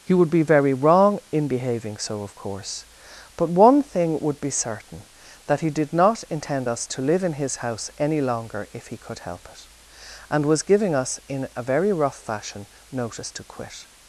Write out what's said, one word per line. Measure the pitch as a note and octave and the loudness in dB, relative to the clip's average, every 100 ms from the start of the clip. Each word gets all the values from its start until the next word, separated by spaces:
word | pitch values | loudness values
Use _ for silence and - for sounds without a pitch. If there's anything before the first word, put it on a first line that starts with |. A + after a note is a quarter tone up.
He | - | 2
would | F#3 E3 | 4 6
be | E3 | 4
very | D#3 D3 C#3 | 6 6 6
wrong | C3 D3 F3+ G3+ G3+ - | 4 6 6 6 2 -4
in | D#3 D3 | -2 0
behaving | B2+ B2+ A#2+ G#2+ G#2 | -2 -2 -4 -6 -10
so, | - G#2+ | -8 -8
of | G2+ | -8
course: | - G2+ G2 F#2+ - - - - - - - | -10 -10 -8 -10 -12 -14 -20 -20 -20 -18 -4
but | E3 | 0
one | F3 A3+ C#4+ | 6 8 8
thing | C4+ F#3 E3+ D#3 | 2 -2 0 0
would | D3+ C#3 | -2 -2
be | C#3+ | -4
certain, | - B2 G#2+ - D#3+ - - - - - | -4 -4 -8 -12 -20 -20 -20 -20 -18 -2
that | D3 | 0
he | E3 | 0
did | D3 D3+ | -2 -2
not | E3+ F#3+ A#3 - | 4 4 2 -6
intend | D#3+ - C#3 B2 | -8 -4 -4 -2
us | A#2+ - | -6 -6
to | - | -4
live | C3 F3+ | 0 0
in | F#3 | 0
his | C#3+ C3+ - | -4 -6 -4
house | A#2+ A2+ - - | -6 -6 -10 -4
any | D3+ D#3 | -2 0
longer | C3 A#2 A2+ G#2 G2+ | -2 -4 -6 -10 -10
if | A#2+ - | -14 -14
he | A2 | -14
could | - A2+ | -12 -14
help | F2 F2 - | -12 -14 -16
it; | - - - - - - - - | -20 -20 -20 -20 -20 -20 -20 -4
and | D3+ D3 | -2 2
was | D#3 | 0
giving | - G3+ G#3 C#3+ | 4 2 4 0
us, | B2+ - - | -2 -8 -8
in | C#3 C3+ - | -8 -6 -8
a | |
very | A#2+ C#3 G3+ | -2 0 0
rough | F3+ C#3 - | 0 -2 -2
fashion, | - G#2+ - G2+ G2 - - | -8 -8 -8 -14 -16 -20 -10
notice | C3 A#2 - - | -8 -6 -8 -14
to | - | -14
quit. | - - B2 - - - | -16 -14 -14 -16 -20 -20